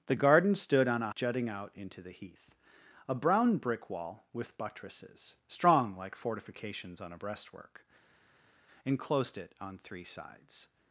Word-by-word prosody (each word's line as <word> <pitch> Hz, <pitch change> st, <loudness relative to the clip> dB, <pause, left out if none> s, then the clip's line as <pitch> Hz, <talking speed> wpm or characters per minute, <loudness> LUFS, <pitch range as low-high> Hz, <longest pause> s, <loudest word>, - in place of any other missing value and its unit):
The 135 Hz, -, +2 dB
garden 160 Hz, +10 st, +7 dB
stood 140 Hz, -9 st, +4 dB
on 120 Hz, -1 st, +1 dB
a 105 Hz, -, -3 dB
jutting 120 Hz, -1 st, -1 dB
out 100 Hz, -1 st, -9 dB
into 95 Hz, -2 st, -14 dB
the 90 Hz, 0 st, -15 dB
Heath. 90 Hz, -2 st, -19 dB, 0.5 s
A 130 Hz, -, -1 dB
brown 210 Hz, -, +4 dB
brick 120 Hz, -5 st, -4 dB
wall 85 Hz, -1 st, -9 dB
with -, -, -9 dB
buttresses, -, -, -11 dB
strong 140 Hz, -, +5 dB
like 95 Hz, +1 st, -11 dB
fortifications 105 Hz, -5 st, -8 dB
on 85 Hz, -2 st, -12 dB
a 85 Hz, -, -15 dB
breastwork, 105 Hz, +3 st, -11 dB, 1.0 s
enclosed 135 Hz, 0 st, -1 dB
it -, -, -13 dB
on 95 Hz, -1 st, -11 dB
three 90 Hz, -3 st, -14 dB
sides. -, -, -12 dB
115 Hz, 150 wpm, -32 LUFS, 95-135 Hz, 1.0 s, garden